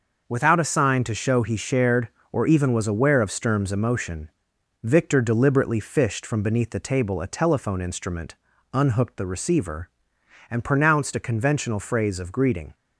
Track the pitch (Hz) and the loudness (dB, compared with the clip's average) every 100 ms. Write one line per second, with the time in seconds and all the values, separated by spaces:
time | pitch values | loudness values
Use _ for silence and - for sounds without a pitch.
0 | _ _ _ 120 151 170 156 165 139 131 | _ _ _ 0 4 4 2 2 2 2
1 | 120 107 - 127 110 110 - 127 123 123 | 0 -2 0 2 2 -4 0 2 4 2
2 | 117 _ _ 110 117 156 139 117 110 104 | 0 _ _ -2 4 4 4 0 0 0
3 | 143 139 101 - 120 107 98 98 113 120 | 2 2 0 -2 0 0 0 -2 -2 -2
4 | - 82 78 _ _ _ _ _ 110 160 | -6 -10 -12 _ _ _ _ _ 2 2
5 | - 143 117 113 139 135 107 113 - - | 4 2 4 4 4 4 2 -4 -2 0
6 | 113 - - 110 101 117 117 98 - 135 | 0 -2 -6 -2 0 0 -2 -4 -2 -2
7 | 101 92 95 - 170 139 - 95 90 - | -2 -4 -6 -2 0 0 -2 -4 -4 -6
8 | 95 85 80 - _ _ _ 127 143 110 | -6 -8 -10 -16 _ _ _ 0 2 2
9 | 120 - 95 92 - 170 85 76 85 _ | -2 -4 -6 -4 0 0 -2 -8 -12 _
10 | _ _ _ - - 117 - 139 151 151 | _ _ _ -20 -8 -8 -2 2 4 2
11 | 135 120 - 113 139 147 120 104 - 120 | -2 -6 -4 0 0 0 -2 -6 -2 -2
12 | 104 92 90 120 135 87 73 - _ | -2 -4 -6 0 0 0 -8 -20 _